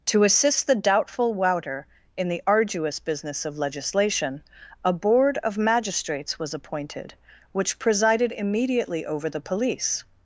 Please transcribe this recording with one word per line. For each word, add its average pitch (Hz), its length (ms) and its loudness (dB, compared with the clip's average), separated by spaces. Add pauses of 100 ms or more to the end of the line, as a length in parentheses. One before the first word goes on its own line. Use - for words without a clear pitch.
To 208 160 4
assist 269 420 4
the 277 80 4
doubtful 220 640 2
Wouter 175 500 -2 (320)
in 180 100 -2
the 175 200 -2
arduous 190 520 0
business 147 460 -6
of 147 140 -6
legislation, 147 840 -2 (420)
a 185 80 4
board 240 520 4
of 208 160 -2
magistrates 214 800 -2
was 160 160 -6
appointed, - 580 -10 (380)
which 190 260 -2
presided 220 540 2
immediately 214 760 -2
over 156 240 -4
the 151 120 -6
police. - 600 -4 (220)